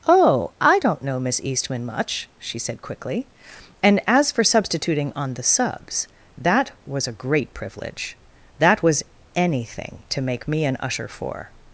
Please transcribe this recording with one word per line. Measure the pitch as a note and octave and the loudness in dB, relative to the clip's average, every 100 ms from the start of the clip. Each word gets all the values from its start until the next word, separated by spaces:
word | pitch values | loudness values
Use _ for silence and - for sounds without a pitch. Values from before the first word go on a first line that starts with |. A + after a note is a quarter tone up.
| - | 6
"Oh, | F#4 D4+ C3 F2 _ | 6 8 4 0 _
I | - F#4+ | 4 4
don't | A#3+ D#3 | 2 -2
know | C#3 B2+ | -4 -2
Miss | B2+ B2 | -2 -2
Eastman | C3+ C3 - B2+ | -4 -4 -4 -6
much," | A#2+ A2+ - - - _ | -6 -6 -6 -6 -10 _
she | - A#2 | -10 -8
said | - - | -8 -10
quickly. | - - - F3 - _ - - - _ | -10 -10 -6 -6 -6 _ -20 -20 -20 _
"And | G3+ G3+ - | 4 4 4
as | B3+ D4 | 4 4
for | - | 2
substituting | G#3+ A3+ - D#3 - D3 C#3+ | 4 2 2 -4 -2 -2 -2
on | - C#3 | -4 -6
the | B2+ | -4
subs, | B2 - A#3 - - - - _ - - | -2 0 0 -4 -8 -8 -8 _ -20 -4
that | D3 A3 C4+ - | 2 2 0 -8
was | - C#3 B2+ | -6 -4 -4
a | |
great | A2 B2+ D3+ A#2 | -6 0 0 0
privilege. | - G#2 - A2 - - - - _ - - | -10 -12 -10 -10 -10 -12 -12 -20 _ -20 2
That | D#3+ G#3 | 4 6
was | E3 D3+ - - - - | 2 2 -4 -20 -8 -2
anything | F3+ C3+ A2+ - - - - | 0 0 -4 -12 -12 -16 -8
to | - | -4
make | C3 A#2+ - | -4 -4 -4
me | D#3 D3 | -2 0
an | C3+ | -2
usher | B2 - - | -4 -6 -10
for." | - C2+ - - - - | -10 -8 -8 -14 -20 -20